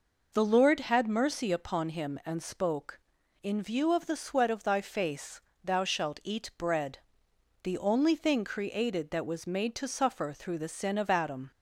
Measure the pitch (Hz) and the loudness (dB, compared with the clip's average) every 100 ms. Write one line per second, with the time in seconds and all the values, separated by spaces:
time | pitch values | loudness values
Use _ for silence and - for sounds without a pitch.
0 | _ _ _ 214 214 226 277 302 262 233 | _ _ _ 0 6 8 8 4 2 2
1 | 220 214 285 - 220 175 - 175 160 160 | 2 2 0 0 -2 -2 0 -2 -2 -4
2 | 147 139 - 165 - - 180 147 - - | -6 -6 -6 -6 -8 -2 -2 -2 -6 -20
3 | _ _ _ _ 202 208 202 240 320 349 | _ _ _ _ -4 -4 -2 0 2 2
4 | 339 311 - 277 233 220 - 202 196 214 | 0 -6 0 2 2 2 0 0 -2 -2
5 | 170 139 - - _ _ 180 185 190 - | -2 -4 -12 -18 _ _ 0 0 0 -2
6 | 156 147 185 220 - - 170 160 139 - | -4 -4 -8 -8 -8 -6 0 0 -2 -8
7 | _ _ _ _ _ _ 180 180 196 233 | _ _ _ _ _ _ -4 0 2 4
8 | 311 311 311 269 196 - 202 202 240 185 | 4 2 2 0 0 -4 -4 -2 -2 -2
9 | 147 170 147 165 - 185 233 - 269 - | -2 -4 -2 -6 -4 -2 -2 -4 -8 0
10 | 262 - 147 147 - 170 160 - 196 202 | 0 0 -8 -6 -6 -4 -6 -4 -2 -2
11 | 202 180 156 131 131 _ | 2 2 2 -6 -12 _